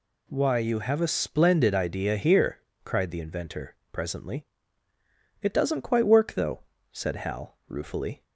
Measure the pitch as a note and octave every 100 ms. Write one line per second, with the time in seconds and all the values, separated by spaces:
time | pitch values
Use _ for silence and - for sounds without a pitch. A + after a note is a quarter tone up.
0 | _ _ _ C3+ C#3 A#2+ A2+ A2 G#2+ D3+
1 | E3+ - - - E3+ F3 A#2 F#2+ F2+ F#2
2 | G2 G#2+ D3+ F#3 G2+ - _ _ - A2
3 | F#2 E2+ D#2+ F2 E2 - C2+ _ _ -
4 | E2 - D#2+ C3+ _ _ _ _ _ _
5 | _ _ _ _ - - C#4+ D4 - A#3+
6 | G#3 A3 A3 - E3+ - - _ _ -
7 | - D2 - B1 C2+ _ _ C#2 - E2
8 | C#2+ - _